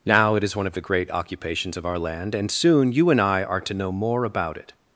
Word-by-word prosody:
Now 110 0 +6
it 105 -1 +1
is 100 -1 -2
one 100 -1 -2
of 95 - -5
the 90 - -6
great 90 -2 -2
occupations 85 +2 -5
of 90 - -10
our 90 0 -3
land, 85 +5 -6
and 105 -1 -2
soon 145 -5 +4
you 165 +7 +4
and - - +5
I 95 -1 +2
are 95 -1 -3
to 105 - -5
know 95 -1 -4
more 115 +6 -1
about 110 -4 -3
it." - - -17
100 Hz, 265 wpm, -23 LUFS, 90-110 Hz, -, Now